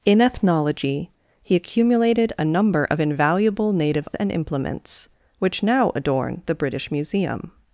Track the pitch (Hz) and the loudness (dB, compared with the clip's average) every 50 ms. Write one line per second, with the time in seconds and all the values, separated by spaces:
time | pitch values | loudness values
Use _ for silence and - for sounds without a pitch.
0 | _ 202 202 214 240 254 247 - - 185 170 160 147 147 151 - - 139 139 143 | _ 4 4 6 4 4 2 2 2 2 2 2 0 -2 -2 -2 -4 -4 -2 -4
1 | 165 - _ _ _ _ _ _ _ - 190 175 - - - 226 233 240 240 233 | -6 -10 _ _ _ _ _ _ _ 0 0 0 0 -2 0 2 2 4 4 4
2 | 233 233 233 233 226 220 - - 151 156 160 180 214 214 180 151 143 - - 156 | 2 2 2 2 0 0 -2 -2 0 0 2 2 2 2 2 0 0 0 0 0
3 | 156 151 147 139 147 151 170 190 208 220 202 202 214 214 202 170 151 151 151 147 | 0 0 2 2 2 2 2 2 2 0 0 0 -2 0 0 2 2 2 0 -2
4 | 147 - - - 208 196 - 170 151 - 160 135 135 - - - _ - - - | -4 -6 -6 -4 -4 -2 -2 -4 -4 -4 -4 -4 -4 -4 -6 -8 _ -10 -10 -10
5 | - _ _ _ _ _ _ _ - 185 - - - 208 247 269 240 - - 147 | -10 _ _ _ _ _ _ _ -2 -2 -2 0 0 0 2 2 2 0 0 -2
6 | 135 147 135 135 120 - - 180 - - 165 160 151 135 - 139 - - 151 143 | -2 0 0 0 -2 -4 -6 -8 -4 -6 -4 -2 -2 -4 -2 -6 -6 -4 -4 -4
7 | 151 - - 196 185 - - - - 170 _ _ _ _ | -4 -2 -2 -2 -2 -2 -4 -8 -10 -14 _ _ _ _